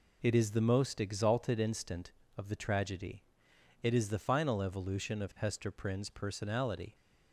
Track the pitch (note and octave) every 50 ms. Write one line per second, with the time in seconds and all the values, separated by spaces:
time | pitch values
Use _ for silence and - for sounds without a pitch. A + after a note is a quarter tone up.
0 | _ _ _ _ - A#2+ A2+ A#2 A2+ G#2 G#2 A2+ A2 A2+ A#2+ C3 C3+ - - -
1 | G#2+ F#2+ G#2 G2 A2+ G#2+ A2+ A#2+ - - A#2+ A2 A2 A2 A2 - - - F#2 F2
2 | F2 - _ _ - _ _ - G2 G2 G#2 - - - G#2 G2 G2+ G2 G2 F2+
3 | G2+ F#2+ G2 G2+ _ _ _ _ _ _ _ _ _ - _ _ - A#2 A#2+ B2
4 | G#2+ G2 G#2+ G2+ - - B2+ D3 E3 C#3+ A2+ G2 G2 F#2+ F2+ G2 F#2 F#2+ F#2+ G2
5 | - - A2 G#2 G2+ F2+ - - - G#2 - - - G#2 - - - G2+ F#2+ F#2+
6 | G2+ - _ - G2+ G2+ - - G#2 G#2 G#2+ B2 C3+ A#2+ F#2+ F2 F2+ G#2+ - _
7 | _ _ _ _ _ _